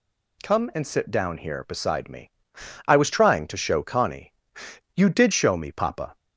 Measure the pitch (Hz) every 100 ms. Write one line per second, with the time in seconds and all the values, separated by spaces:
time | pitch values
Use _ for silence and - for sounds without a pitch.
0 | _ _ _ _ - 214 233 160 143 139
1 | - 107 90 80 82 69 - - 95 76
2 | 64 64 65 _ _ - - - - 147
3 | 147 - 214 98 78 98 - 82 - 123
4 | 110 69 - _ _ - - - _ -
5 | 196 196 240 - 123 90 73 - 85 -
6 | 69 _ _